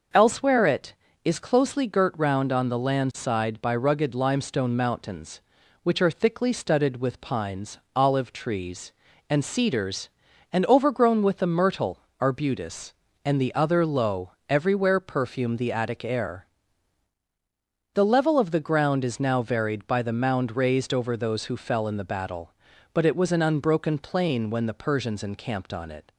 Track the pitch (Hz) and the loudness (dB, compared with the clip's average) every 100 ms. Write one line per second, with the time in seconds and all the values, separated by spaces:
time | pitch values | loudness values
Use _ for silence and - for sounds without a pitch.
0 | _ 190 220 - 277 254 185 123 - _ | _ 6 6 4 2 4 4 2 -4 _
1 | _ _ 156 - - 247 269 - 254 196 | _ _ -2 -2 2 2 2 0 0 2
2 | 185 160 147 135 135 131 127 120 131 135 | 2 2 0 2 2 0 0 -2 0 0
3 | 135 - - 113 113 110 120 120 135 147 | 0 -2 -2 0 0 -2 -2 0 0 0
4 | 147 120 131 139 - 143 127 120 120 117 | -2 0 0 0 -2 -2 0 0 0 -2
5 | - 85 78 - _ _ _ _ 175 170 | -8 -12 -12 -20 _ _ _ _ -4 2
6 | 180 - 226 - 247 233 - 151 143 123 | 0 2 -2 0 -4 -2 0 2 2 -2
7 | 123 - - 120 101 95 104 - _ 131 | -6 -6 -6 -4 -4 -8 -12 -16 _ 2
8 | 135 135 127 - 127 101 90 90 - _ | 4 2 -2 -8 -6 -4 -6 -10 -16 _
9 | _ _ _ 147 - - 240 127 95 98 | _ _ _ -2 0 -2 0 0 -4 -8
10 | - _ _ _ _ 185 185 262 285 240 | -12 _ _ _ _ -2 6 6 6 4
11 | 233 226 196 190 180 170 190 - 107 85 | 4 4 2 0 0 2 0 0 -4 -4
12 | _ _ 135 131 147 120 82 - - _ | _ _ -2 0 -2 -2 -6 -12 -16 _
13 | _ _ 143 143 127 135 151 175 165 139 | _ _ -2 0 0 0 2 2 2 0
14 | 110 95 90 _ - 143 175 196 190 190 | 0 -2 -8 _ -2 0 2 2 2 0
15 | 185 143 123 - 120 117 120 107 113 117 | -2 -4 -4 -2 -2 -2 -2 -2 -4 -6
16 | 113 123 95 90 _ _ _ _ _ _ | -4 -4 -4 -8 _ _ _ _ _ _
17 | _ _ _ _ _ _ _ _ _ 202 | _ _ _ _ _ _ _ _ _ 0
18 | 202 247 277 294 185 165 151 156 147 139 | 4 4 4 2 2 -2 0 0 2 0
19 | 127 - 135 127 113 117 110 107 - 123 | -2 -2 0 0 0 -2 0 -4 -2 -2
20 | 117 113 131 127 123 110 127 131 127 131 | 0 -2 0 0 -2 0 2 0 0 -2
21 | 120 117 113 110 - 120 - 117 107 104 | -2 -2 -2 -2 -4 -8 -2 -2 -2 -4
22 | 92 101 95 87 85 _ _ - _ - | -6 -6 -6 -10 -12 _ _ -20 _ 0
23 | 160 143 180 170 160 151 156 156 - 151 | 0 2 0 2 2 2 2 0 0 -4
24 | - 185 175 123 110 117 113 104 - 139 | -2 -2 0 0 -2 -2 -2 -4 -2 -2
25 | 117 104 101 101 - 101 - 92 82 76 | -2 -6 -8 -8 -6 -6 -6 -10 -10 -14
26 | _ | _